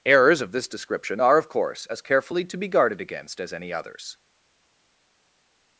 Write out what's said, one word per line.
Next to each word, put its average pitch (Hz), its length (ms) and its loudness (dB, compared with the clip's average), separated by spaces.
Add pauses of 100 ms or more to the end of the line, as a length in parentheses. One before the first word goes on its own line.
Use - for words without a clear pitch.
Errors 135 380 6
of 98 100 -6
this 120 160 -6
description - 520 -8
are, 127 180 6
of 160 100 0
course, 82 420 -4
as 113 120 -8
carefully 160 440 -2
to 180 120 -12
be 196 120 -8
guarded 117 320 2
against 80 400 -12
as 87 120 -8
any 87 200 -10
others. - 440 -12 (1600)